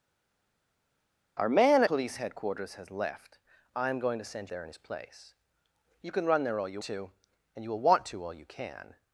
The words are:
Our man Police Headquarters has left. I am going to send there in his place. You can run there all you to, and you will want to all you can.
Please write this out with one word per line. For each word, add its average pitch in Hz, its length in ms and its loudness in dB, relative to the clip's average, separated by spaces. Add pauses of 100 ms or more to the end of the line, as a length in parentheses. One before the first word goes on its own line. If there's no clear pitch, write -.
(1400)
Our 104 100 2
man 247 380 8
Police 135 300 0
Headquarters 98 580 -4
has 92 160 -14
left. 95 480 -6 (380)
I 127 140 0
am 131 100 0
going 120 180 0
to 104 60 -8
send 101 260 -10
there 90 160 -8
in 80 60 -10
his 78 80 -16
place. - 580 -14 (680)
You 170 120 -10
can 175 120 -2
run 156 200 4
there 110 160 0
all 95 80 -2
you 98 140 -8
to, 98 280 -6 (460)
and 113 80 -10
you 113 80 -6
will 110 80 -4
want 165 260 6
to 92 180 -8
all 85 100 -8
you 76 120 -16
can. 50 480 -12 (200)